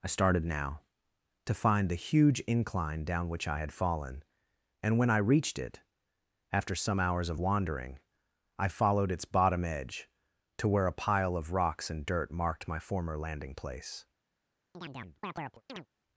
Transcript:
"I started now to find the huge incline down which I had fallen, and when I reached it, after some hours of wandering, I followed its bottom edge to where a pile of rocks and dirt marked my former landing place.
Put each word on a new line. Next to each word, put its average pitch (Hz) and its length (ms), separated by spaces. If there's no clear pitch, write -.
"I 113 40
started 92 360
now 73 380
to - 80
find 104 360
the 87 60
huge 147 460
incline 87 600
down 87 260
which 82 180
I 73 120
had 76 120
fallen, 73 520
and 110 160
when 120 140
I 107 60
reached 120 420
it, - 220
after 98 220
some 95 260
hours 90 300
of 85 120
wandering, 82 600
I 98 100
followed 101 420
its 101 140
bottom 90 400
edge 71 440
to 110 100
where 98 180
a 87 60
pile 95 440
of 80 160
rocks 87 380
and 78 160
dirt 85 240
marked 85 380
my 80 100
former 82 400
landing 73 380
place. - 500